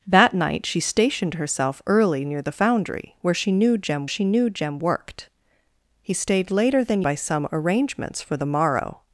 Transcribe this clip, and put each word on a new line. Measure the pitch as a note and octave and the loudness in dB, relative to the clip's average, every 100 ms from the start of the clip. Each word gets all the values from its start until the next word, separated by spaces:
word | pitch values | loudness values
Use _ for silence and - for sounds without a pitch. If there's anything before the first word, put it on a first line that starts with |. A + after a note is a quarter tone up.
| - | 4
That | F#3 G3 | 6 6
night | F#3 D3+ D3+ | 4 0 -2
she | - F3 | -2 -4
stationed | - - A#3+ - F3 | 0 2 2 0 -6
herself | D#3+ D3 - C3+ - | -4 -6 -2 -2 -2
early | - G#3 G#3 C#3 | 2 4 4 2
near | C#3+ D3 | -2 -4
the | C#3+ | -6
foundry | - G#3+ A#3+ F3 - - _ | 0 2 2 -2 -8 -12 _
where | F3+ | -2
she | E3+ G#3 | 0 2
knew | F#3+ A#3 A3+ | 2 4 2
Jem | - D3 C#3+ | 0 -4 -4
she | - | -2
knew | G3 A3+ A#3+ | 0 2 0
Jem | F#3+ D3+ D3 | -2 -6 -2
worked; | E3+ D#3 - - - _ _ _ _ _ _ _ | -2 -2 -6 -20 -20 _ _ _ _ _ _ _
he | - | -6
stayed | F#3 - F#3+ F#3 | -4 0 0 2
later | G3 A#3+ C4+ | 2 2 2
than | A#3+ G3+ | 2 0
by | D#3 | 0
some | D3 - D3+ D3 | -2 -2 -2 -2
arrangements | D#3+ D#3+ G#3+ C#4 - - - | -2 0 0 0 -4 -8 -10
for | - D3 | -8 -4
the | |
morrow. | C#3+ D3 D#3+ B2 G1+ - _ | -2 0 2 0 -4 -12 _